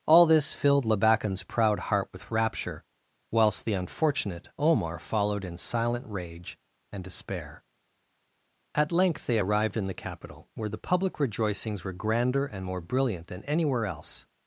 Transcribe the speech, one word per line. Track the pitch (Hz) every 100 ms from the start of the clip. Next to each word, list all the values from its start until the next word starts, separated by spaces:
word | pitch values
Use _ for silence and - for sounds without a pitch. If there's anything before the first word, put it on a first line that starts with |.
| -
All | 165
this | 160 160 147
filled | - 143 143
Labakan's | 117 107 110 113 104 95
proud | - - 110 101
heart | - 101 -
with | - -
rapture, | 110 113 - 90 78 _ _ _ _ _
whilst | 113 107 -
the | -
unfortunate | 98 92 - 156 - 101 85 - -
Omar | 151 139 85 85
followed | - 110 104 104
in | 95 87
silent | - 117 120 120 117
rage | 98 85 85 90 - _ _ _
and | 98
despair. | 90 - - 92 73 73 _ _ _ _ _ _ _ _ _ _ _
At | - 151
length | 170 185 151 -
they | 113
arrived | 95 104 107 107
in | 98
the |
capital, | 92 92 90 - 78 -
where | - 107
the | 107
public | - 180 185 -
rejoicings | 135 110 107 101 113 101
were | 95
grander | 90 107 113 123 135 139
and | 104
more | 92 92
brilliant | 82 127 135 90 82
than | 90
anywhere | - 156 156 123 104
else. | 78 - - - _